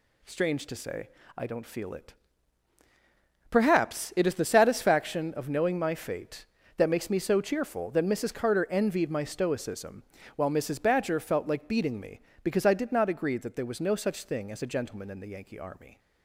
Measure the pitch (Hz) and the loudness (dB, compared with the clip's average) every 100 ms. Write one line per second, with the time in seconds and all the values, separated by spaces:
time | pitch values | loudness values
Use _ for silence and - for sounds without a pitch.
0 | _ _ - - 175 143 - 127 - - | _ _ -20 -2 0 0 -4 -10 -6 -8
1 | - _ - - 120 117 117 120 95 - | -10 _ -18 -10 -8 -8 -8 -8 -8 -10
2 | - _ _ _ _ _ _ _ _ _ | -14 _ _ _ _ _ _ _ _ _
3 | _ _ _ _ _ 233 247 302 113 - | _ _ _ _ _ 4 6 6 4 -4
4 | - - 175 175 156 220 226 240 202 151 | -4 2 2 2 4 8 6 4 4 2
5 | - 175 160 147 135 143 175 180 160 160 | 2 -6 -4 -6 -2 0 0 0 -2 -4
6 | - 90 - - - _ _ - 160 170 | -6 -8 -8 -18 -20 _ _ 2 2 2
7 | - 190 - 202 202 294 285 92 87 156 | 0 -2 2 0 2 -4 -4 -6 0 0
8 | 180 208 226 - 226 196 175 185 214 180 | 2 0 -2 -2 2 2 2 0 2 0
9 | 160 156 143 - 180 139 - 92 - 98 | 0 -2 -4 -2 0 0 -4 -8 -10 -14
10 | - - - - 143 151 147 143 214 262 | -20 -20 -16 -2 2 2 0 0 2 2
11 | - 160 - 151 151 151 - 220 165 110 | 2 -2 0 -2 0 -4 0 -2 0 -4
12 | - - _ - 170 190 202 196 240 240 | -10 -16 _ -6 -2 4 4 4 2 2
13 | 208 165 156 123 120 - 120 120 175 208 | 2 0 -2 -2 -4 -6 -6 -4 -2 0
14 | 202 - - 131 101 107 127 131 120 104 | -2 -6 -6 -6 -6 -8 -4 -4 -6 -10
15 | 98 95 101 98 95 101 90 - 65 - | -10 -10 -10 -12 -12 -12 -12 -14 -20 -20
16 | _ _ | _ _